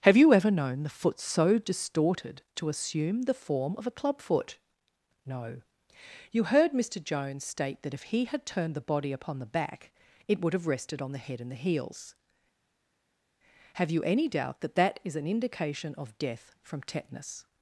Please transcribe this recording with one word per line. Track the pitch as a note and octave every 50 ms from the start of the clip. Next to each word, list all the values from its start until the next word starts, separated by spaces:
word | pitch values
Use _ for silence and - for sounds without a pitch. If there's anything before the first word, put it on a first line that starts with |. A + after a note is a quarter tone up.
| -
Have | G3+ G3
you | A#3+ D4+ D#4+ B3
ever | F#3+ F#3 G#3+
known | G3+ E3 C#3 C3 B2+ C#3
the | D3+ D3+
foot | - - - D#3+ - -
so | - - - F3 D#3+ F3+ G#3+ A#3
distorted | - - F#3 - - - - E3 D3+ E3+ F#3 - - - - C3+ _ _ _
to | - E3+ D#3
assume | D3 - - - - D#3 D3+ E3 G3+ A#3+
the | B3+ B3+ B3+
form | - - - D3 C3 C3 D3 F#3+
of | - G#3+
a | A#3+ -
club | - - C#4+ C#4+ - -
foot? | - F3 C3+ - - - _ _ _ _ _ _ _ _ _ _ _ _ _ _
No. | C3+ C3 B2+ A#2+ A2+ B2 B2+ _ _ _ _ _ _ _ - - - - - - -
You | - A3+ G#3+
heard | D#3+ A#3 D4 D#4+ E4 C#4+
Mister | B3+ A3+ - - F#3
Jones | D3 - D#3+ C#3+ C#3 C#3 C#3 C#3 -
state | - - - C#3+ C3+ C#3 _ -
that | D3 C#3+
if | C#3 - -
he | - A#3 B3
had | - - D4 _
turned | - - G3 E3 D#3+ D3+
the | D3 B2 -
body | D3+ D3 C#3+ C#3 C3+
upon | C3 - - D3
the | C3 B2+
back | G#2+ - E3 D3+ - - - - - _ _ _ _ _ _ _
it | - G#3 -
would | F3 E3 E3
have | F#3 E3+
rested | D#3+ C#3 C3 - - D#3 C3+
on | C#3 C3
the | C#3 C3+ -
head | - C3 A#2+
and | A#2+ B2
the | C3 A2+ C#3
heels. | F#3 E3+ C#3+ - - - - - - - _ _ _ _ _ _ _ _ _ _ _ _ _ _ _ _ _ _ _ _ _ _ _ _ _ _ _ _ - - - _
Have | - F3+ D3+
you | E3 D#3+
any | - - F#3+ C4 D#4+ C#4+
doubt | - D3 B2+ C3 C#3 _
that | - D3+ _
that | F#3 F3+ G3 - - _
is | G3 C#3+
an | D#3 C#3+
indication | D#3+ G#3 A3+ A#3+ B3 - - E3+ D3 C#3+ - - D#3 D3
of | - C#3+ A#2 G#2+ _
death | D3+ C3 A#2 A2 - - _ _
from | _ - - C#3
tetanus? | - - - E3+ - _ B2+ B2+ - - - - - _ _ _